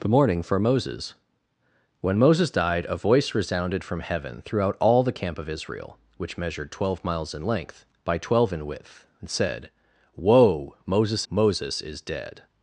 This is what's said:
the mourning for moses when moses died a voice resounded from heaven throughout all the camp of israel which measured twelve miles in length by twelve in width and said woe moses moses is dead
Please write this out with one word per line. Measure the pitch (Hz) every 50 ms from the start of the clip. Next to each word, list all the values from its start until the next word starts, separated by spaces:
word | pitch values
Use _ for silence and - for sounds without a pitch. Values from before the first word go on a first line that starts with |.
the | - 98
mourning | 113 139 147 113 87 85
for | 82 - 98 95
moses | 104 120 135 123 - 65 58 58 - - - _ _ _ _ _ _ _ _ _ _ _ _ _ _ _ _ _
when | - 92 95
moses | 104 123 151 165 160 180 -
died | - 92 85 87 87 87 85 -
a | 92
voice | 85 - 98 117 139 135 - -
resounded | 113 92 - 92 87 90 90 92 90 -
from | - 90 85
heaven | 76 - 87 82 69 65 58 58 -
throughout | - - 104 95 98 104 _
all | - 110 120 123 127
the | 127
camp | 123 - - 90 80 82
of | 76 78
israel | 78 76 - - 62 50 50 - - _ _ _ _
which | _ 87 87 - -
measured | 87 85 80 - 76 76
twelve | - - 101 95 92 - -
miles | 90 85 82 80 78 -
in | 76
length | 78 104 117 92 73 - - - _ _ _ _ _
by | - 85
twelve | 82 - - 117 117 120 101 92
in | 78 76
width | 73 71 - - - - - _ _ _ _
and | - 82
said | - - 107 78 58 60 64 - _ _ _ _ _ _ _ _ _
woe | - 80 98 117 131 123 104 82 73 69 67 - _ _
moses | - 92 107 110 101 113 101 - _
moses | 85 101 110 107 92 - - 69 - -
is | - 78 78 78 _
dead | - 80 69 50 50 - - - _ _ _